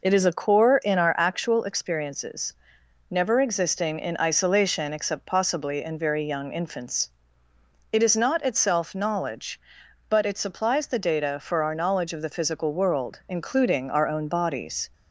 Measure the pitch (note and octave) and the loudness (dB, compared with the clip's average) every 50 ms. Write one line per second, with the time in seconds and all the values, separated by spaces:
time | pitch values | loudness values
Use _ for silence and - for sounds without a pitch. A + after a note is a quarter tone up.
0 | - F#3+ G3 G3 F#3 F#3 E3+ - - - G3+ G#3 A3+ A#3+ C4+ C4 - G#3 G3 F#3 | 4 4 4 6 4 4 2 2 2 4 6 6 8 6 6 4 4 2 2 4
1 | E3+ E3+ - - E3+ F3+ F#3 - - A#3+ A#3 A#3 - G3+ - - - - E3+ D#3 | 4 2 4 2 2 0 0 -2 0 2 0 2 0 -2 -6 -6 -4 -4 -4 -4
2 | D3 C#3+ C#3 - - - - - - - - _ _ - _ _ _ _ _ _ | -4 -6 -6 -8 -8 -8 -8 -8 -8 -10 -10 _ _ -20 _ _ _ _ _ _
3 | _ _ F3+ F3+ F3+ G3 A3+ B3+ C#4 A#3+ - - F3+ E3 - - F3 D#3 D#3 D#3+ | _ _ -2 0 2 2 2 2 2 2 0 0 0 0 0 -2 -2 -2 -2 -4
4 | - E3+ E3+ - D#3+ E3 D#3+ - G3 F3+ F#3 G#3 G3+ F#3 - - D3+ D3 D3+ D3+ | -4 -4 -2 0 0 2 2 2 2 4 4 4 4 2 0 -2 -2 -4 -4 -6
5 | - - D#3 C#3 _ - F#3+ F#3 F#3 - - D#3 C#3+ C#3+ C#3+ C#3+ - D#3+ D#3+ D3+ | -4 -4 -4 -6 _ 0 0 0 2 0 -2 -2 -4 -2 -4 -4 -4 -6 -6 -2
6 | D#3+ D3+ D3+ D3+ D3+ D3 C#3+ C#3 C#3 C#3 - E3 E3+ - - B2+ B2 B2 - - | 0 0 0 0 -2 -2 -4 -4 -4 -6 -4 -6 -6 -6 -6 -12 -10 -6 -6 -6
7 | - - _ _ _ _ _ _ _ _ _ _ _ _ _ _ _ _ - A3 | -6 -6 _ _ _ _ _ _ _ _ _ _ _ _ _ _ _ _ 2 2
8 | A3+ G#3+ G#3+ A3 A#3 B3+ D#4 E4 - B3+ - - - G#3 F3 E3+ E3 - - F#3+ | 4 4 4 2 2 2 0 0 -2 -2 0 0 0 2 2 0 -2 -4 -4 -2
9 | G3 G#3+ G#3+ G3 C#3+ B2 A2 - - - - _ _ - - - - - - _ | -2 -2 0 -2 -2 -4 -6 -8 -10 -12 -12 _ _ -20 -20 -20 -20 -20 -20 _
10 | _ _ G#3+ G#3+ G#3 G3+ G3+ - - G3 - - A3 A3+ B3+ D4+ C#4+ - - A3 | _ _ 2 2 2 0 -4 -4 -6 -8 -4 -2 0 0 0 0 0 -2 -4 -2
11 | F3 F3 D#3 D3+ D3 C#3+ C#3+ C#3+ - - F3+ D#3+ D3+ D#3 D#3 D#3+ E3+ F#3+ G3 F#3+ | 0 0 0 2 0 -2 -4 -4 -4 -2 0 0 0 0 -2 -2 0 0 0 0
12 | F3 E3+ E3+ D#3 D#3 D#3 - - D#3+ C#3+ D#3+ - E3 D3+ D3 E3+ G3 F#3 D#3+ C#3 | -2 -4 -4 -6 -6 -6 -4 -4 -2 -2 -2 -2 -2 -2 0 0 0 2 2 0
13 | B2 A2+ - - _ - F3+ F3 D#3 - - C4 C4 G#3 E3 C3 C3 C3+ - D3 | -2 -4 -10 -14 _ -6 -6 -6 -6 -2 0 2 2 2 2 -2 -2 -2 0 0
14 | D3+ - D#3 D#3 D3+ D3+ E3+ E3+ F3 E3+ D3+ A#2+ D#2+ D#2 - - - - - _ | 0 0 0 -4 -2 -2 -2 0 0 -2 -2 -4 -8 -8 -8 -8 -10 -10 -14 _
15 | _ _ | _ _